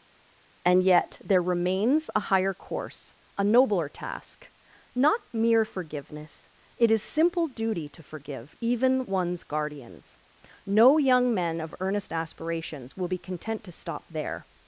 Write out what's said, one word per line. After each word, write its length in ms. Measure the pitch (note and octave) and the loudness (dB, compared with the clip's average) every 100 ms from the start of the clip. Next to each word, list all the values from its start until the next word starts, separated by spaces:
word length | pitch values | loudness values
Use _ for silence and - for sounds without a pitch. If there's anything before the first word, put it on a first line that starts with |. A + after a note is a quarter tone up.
| _ _ _ _ _ _ | _ _ _ _ _ _
And 180 | F3+ F3+ | 2 4
yet 360 | F#3 F3 - - | 6 4 2 -12
there 200 | F3+ F#3+ | 2 2
remains 680 | F3 F3 F3+ F#3+ A3 D4+ - | 4 0 0 0 2 0 0
a 60 | G#3+ | -4
higher 320 | G3 F#3+ F#3+ | 0 0 0
course, 600 | F#3 - D#3 F2+ - - - _ - | -4 -6 -6 -4 -4 -6 -8 _ -2
a 60 | |
nobler 460 | G3+ A#3 C4 G3 D3 | 4 4 4 2 -2
task. 600 | - B2+ C#2+ - - - _ _ - _ | -6 -8 -8 -10 -12 -16 _ _ -20 _
Not 260 | B3 C#4 A4+ _ | 0 2 2 _
mere 320 | A3+ A3+ A3+ | -2 2 2
forgiveness: 840 | A3 F#3+ D#3+ D3 C#3+ D3+ D#3 - - _ _ - | 2 -4 -6 -8 -8 -12 -8 -10 -10 _ _ 0
it 140 | A3+ | 2
is 100 | A3 | 4
simple 460 | - D4+ E4+ F4 E4 | 2 2 2 2 -4
duty 420 | A#3 A3 G3 D3 | -2 -4 -2 -6
to 140 | - | -12
forgive, 520 | - D3+ D3 C3 C3+ - | -12 -12 -8 -10 -10 -6
even 460 | A#3 A#3+ C4 C4 B3 | -2 2 2 2 0
one's 360 | F#3+ F3 F3 | -2 0 -4
guardians. 760 | - D3+ D3+ D3 A#2 D#2+ - - _ _ - - - | -4 -4 -4 -6 -12 -12 -12 -14 _ _ -20 -14 0
No 320 | G#3 B3 D#4 | 6 6 6
young 340 | C4+ B3+ B3 | 4 2 2
men 260 | G#3 E3+ E3 | 0 0 -2
of 140 | D#3 C#3+ | -6 -4
earnest 340 | F#3+ G3+ - | -2 -2 -2
aspirations 800 | E3 D#3+ - E3 E3 - D3 B2+ | -4 -4 -6 -4 -4 -4 -8 -10
will 140 | - F3 | -6 -4
be 100 | F#3 | -4
content 460 | - F3+ - A3 | -4 -6 -4 -6
to 80 | - | -4
stop 320 | D#3+ - D3+ - | -4 -4 -8 -6
there. 360 | D#3 A#2 D#2+ - _ | -6 -4 -6 -10 _